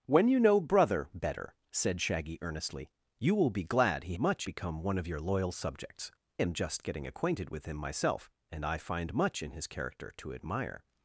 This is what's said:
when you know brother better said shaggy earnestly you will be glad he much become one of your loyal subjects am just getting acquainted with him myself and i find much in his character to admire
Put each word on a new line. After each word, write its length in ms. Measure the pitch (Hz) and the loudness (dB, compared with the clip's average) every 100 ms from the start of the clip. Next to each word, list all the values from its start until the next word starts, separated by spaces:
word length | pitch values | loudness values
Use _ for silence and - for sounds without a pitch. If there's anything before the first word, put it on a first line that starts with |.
when 220 | - 147 233 | 6 6 8
you 120 | 262 | 8
know 200 | 220 202 | 8 6
brother 500 | 151 196 151 90 69 | 6 4 6 2 -2
better 420 | 85 80 - - _ _ | -4 -4 -4 -10 _ _
said 300 | - 107 87 | -2 0 0
shaggy 360 | - 82 78 80 | 0 -2 -4 -8
earnestly 480 | 82 80 - 69 - _ _ _ | -6 -6 -6 -8 -12 _ _ _
you 160 | 143 | 0
will 140 | 214 143 | 4 2
be 140 | 98 | 2
glad 400 | 80 120 117 69 | 0 4 4 2
he 120 | 85 90 | -4 0
much 300 | 160 196 | 0 0
become 400 | - - 92 80 | -6 -6 -6 -4
one 160 | 92 95 | -2 -2
of 100 | 85 | -2
your 120 | 78 | -4
loyal 320 | 82 98 90 | 0 0 0
subjects 600 | - 80 64 - - - _ _ - | -2 -6 -6 -14 -12 -16 _ _ -2
am 160 | 92 | -2
just 320 | 80 85 - | -2 -4 -4
getting 220 | - 76 65 | -6 -6 -8
acquainted 440 | - 170 156 82 | -4 -2 -2 -4
with 160 | 76 - | -8 -8
him 100 | 76 | -6
myself 540 | 71 - 160 - - _ _ | -6 -2 -2 -2 -8 _ _
and 140 | 80 | -6
i 140 | 76 160 | -4 -4
find 360 | - 85 82 | -4 -4 -2
much 300 | 104 190 - | 0 -2 -2
in 100 | 76 | -10
his 160 | 65 - | -10 -10
character 440 | - 64 - - - | -8 -8 -8 -16 -12
to 160 | - | -12
admire 500 | 65 - 113 95 50 _ _ | -10 -6 -6 -6 -10 _ _